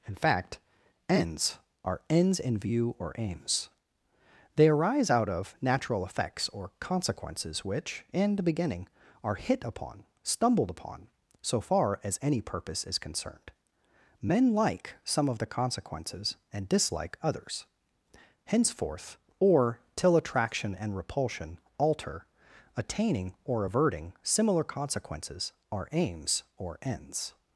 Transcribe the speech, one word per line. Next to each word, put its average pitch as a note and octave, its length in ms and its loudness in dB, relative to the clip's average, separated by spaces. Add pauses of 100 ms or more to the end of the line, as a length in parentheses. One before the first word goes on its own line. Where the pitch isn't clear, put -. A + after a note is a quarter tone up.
In G2+ 80 -8
fact, A2 440 0 (480)
ends E3 520 0 (240)
are F#2 260 -2
ends F3 300 4
in A#2+ 180 0
view A#2 420 0
or E2+ 180 -6
aims. F#2 520 -4 (840)
They D#3 140 10
arise F3+ 400 4
out A2+ 200 4
of F#2 320 -4
natural B2+ 440 0
effects - 440 -4
or G2 300 -10
consequences E2 840 -4
which G2+ 480 -4
in G3+ 240 2
the F#3+ 80 -2
beginning D3+ 460 0 (340)
are G#2+ 120 2
hit C4 300 0
upon, G#2+ 420 -10 (180)
stumbled G#3 460 4
upon - 380 -12 (340)
so A2+ 200 -2
far C#3+ 420 2
as G2 180 -4
any C#3 200 2
purpose - 420 -8
is - 140 -6
concerned. - 540 -10 (720)
Men A3+ 320 4
like G3+ 420 0 (100)
some C#3+ 240 0
of A#2 80 -2
the A2 80 -2
consequences - 880 -6 (160)
and G2 160 -6
dislike - 540 0
others. - 440 -4 (800)
Henceforth - 720 -2 (220)
(or C3+ 400 6 (160)
till F3 220 6
attraction A2+ 580 0
and G2+ 200 -4
repulsion F2+ 640 -6 (180)
alter) - 480 -2 (500)
attaining A#2+ 600 -2 (100)
or A2+ 200 0
averting F#2+ 500 0 (100)
similar G#3+ 400 2
consequences - 880 -8 (180)
are G2 200 -6
aims F#2 520 -2 (140)
or E2+ 240 -8
ends. - 540 -8 (200)